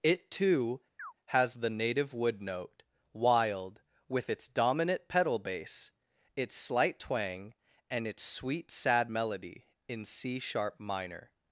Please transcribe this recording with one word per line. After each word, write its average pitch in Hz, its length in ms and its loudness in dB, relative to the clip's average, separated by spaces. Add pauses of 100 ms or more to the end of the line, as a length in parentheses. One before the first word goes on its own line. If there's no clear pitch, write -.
It, 170 280 2
too, 135 500 2 (440)
has 127 300 2
the 117 140 0
"native 120 440 0
wood 117 280 0
note 92 420 -8 (300)
wild," 110 680 2 (280)
with 127 200 -2
its - 200 -4
dominant 151 580 2
pedal 165 320 2
bass, 95 520 -6 (440)
its 127 200 -2
slight 127 440 2
twang 101 560 -4 (360)
and 117 180 -2
its - 160 0
sweet - 480 0
sad 120 400 2
melody 110 560 -4 (240)
in 110 160 -8
C 127 340 -2
sharp 104 400 -4
minor. 95 540 -8 (200)